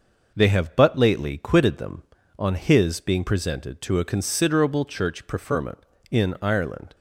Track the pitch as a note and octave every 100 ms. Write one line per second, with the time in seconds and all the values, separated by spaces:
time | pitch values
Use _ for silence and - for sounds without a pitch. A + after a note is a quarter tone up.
0 | _ _ _ - G#2 G2+ E2 - C3+ B2+
1 | A#2 - D2 C#2+ - E3+ B2 C#2 G1+ E2+
2 | _ _ _ - G2+ F2+ - C#3+ E2+ E2+
3 | - F#2 F2 G2 F2+ C#2 B1 B1+ - F2+
4 | F2 G2+ - - E3 D#3 D3+ D3 C3+ -
5 | F2+ - - - - D#2 C2 - _ _
6 | _ A#2+ F#2+ - G2+ G#2+ D#2 G1+ - _